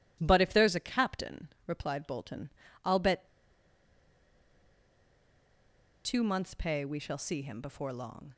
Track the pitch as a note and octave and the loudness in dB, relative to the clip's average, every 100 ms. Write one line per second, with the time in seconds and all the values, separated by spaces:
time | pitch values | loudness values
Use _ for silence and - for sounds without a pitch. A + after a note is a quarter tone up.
0 | _ _ D#3+ F#3 F#3 G#3+ A3 E3+ - - | _ _ 6 6 8 6 6 4 -2 0
1 | C4 - - - D3+ _ - E3+ D3+ C#3+ | 0 -2 -10 -12 -16 _ -8 -6 -4 -6
2 | D3 B2 - - D3 _ - - F3+ F#3+ | -6 -8 -8 -12 -12 _ -20 -8 0 4
3 | F#3 F3 _ _ _ _ _ _ _ _ | 4 2 _ _ _ _ _ _ _ _
4 | _ _ _ _ _ _ _ _ _ _ | _ _ _ _ _ _ _ _ _ _
5 | _ _ _ _ _ _ _ _ _ _ | _ _ _ _ _ _ _ _ _ _
6 | - B3 A3+ F#3+ F3+ - E3+ D3 C#3 D3 | -4 0 2 0 -4 -4 -2 -2 -2 -6
7 | - D3 - D#3 C3+ A2 C#3 - C#3 B2 | -6 -8 -4 -6 -6 -10 -12 -8 -8 -6
8 | A#2 - C#3+ | -10 -12 -18